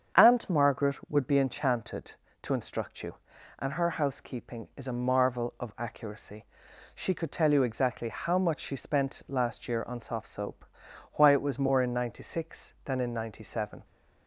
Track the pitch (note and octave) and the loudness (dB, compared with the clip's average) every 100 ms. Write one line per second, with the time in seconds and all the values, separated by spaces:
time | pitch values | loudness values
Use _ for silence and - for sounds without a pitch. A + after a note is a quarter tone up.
0 | _ - G3+ A#3+ - D#3+ C#3+ C3 C#3 C3+ | _ 6 6 6 0 4 4 4 -2 -2
1 | - D3 C3 C#3 C3 - C#3 A#2+ - F#2+ | -2 -2 2 0 0 0 0 0 -4 -8
2 | - - _ _ - C3 - - G#2 - | -10 -18 _ _ -4 -2 0 -4 -6 -8
3 | F2 - _ - - - C#3 C#3+ E3+ - | -10 -10 _ -20 -20 -8 -6 -2 -2 0
4 | C#3+ - - B2+ - A#2 F2 - C3 A#2+ | -2 -2 -8 -10 -8 -12 -10 -8 -4 -2
5 | B2 B2+ B2+ B2 A#2 _ A#2 - A#2 - | 2 4 4 2 -4 _ -10 -6 -6 -6
6 | G#2+ G#2 - G#2+ - _ - - - - | -10 -6 -8 -8 -16 _ -20 -20 -18 -4
7 | - F3+ D3+ - D#3 D3 B2 - B2+ - | -2 0 -2 2 4 4 2 2 0 0
8 | A#2+ - - F#3 F#3 D3+ - C3+ - C#3+ | -8 -6 -2 2 2 -2 -4 -4 0 0
9 | C#3 - - C3+ A#2+ - - A#2 - A#2+ | 0 -2 -4 -2 0 -2 -2 -2 -2 -6
10 | - A2+ - - G#2 - - - - - | -4 -6 -4 -4 -4 -8 -20 -20 -20 -18
11 | - - D3 C#3+ C#3+ B2 C3+ C3+ B2 B2 | -14 6 6 6 2 0 2 2 2 -2
12 | A#2+ - - E3 D#3+ - - _ - C3 | -4 -4 -2 -2 -4 -6 -8 _ -4 -2
13 | B2 A#2 A2+ - A2 A#2 G#2 G#2 - _ | -2 -2 -6 -6 -4 -2 -4 -8 -18 _
14 | _ _ | _ _